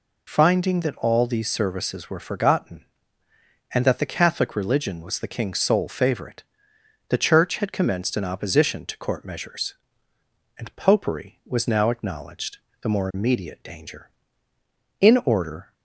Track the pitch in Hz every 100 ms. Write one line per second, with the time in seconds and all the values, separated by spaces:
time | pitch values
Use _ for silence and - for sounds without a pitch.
0 | _ _ - - 160 180 180 180 156 -
1 | 117 117 120 117 110 - 101 92 - 95
2 | - 90 - 98 120 160 - 170 _ _
3 | _ _ _ _ _ _ _ 123 127 123
4 | 143 - 175 - 131 107 98 143 123 85
5 | 87 - 107 - 104 92 - 110 90 -
6 | 131 120 82 - _ _ _ _ _ _
7 | _ 123 - 160 180 - 196 - 160 92
8 | 92 - 95 90 101 135 156 82 71 -
9 | - 82 95 85 - - - - _ _
10 | _ _ _ _ _ - 117 - - 202
11 | - 78 - _ - 123 - 107 107 120
12 | 101 78 78 82 - - _ _ 110 104
13 | 95 95 113 120 85 - - 80 80 76
14 | - _ _ _ _ _ _ _ _ _
15 | 202 247 - 104 78 80 - _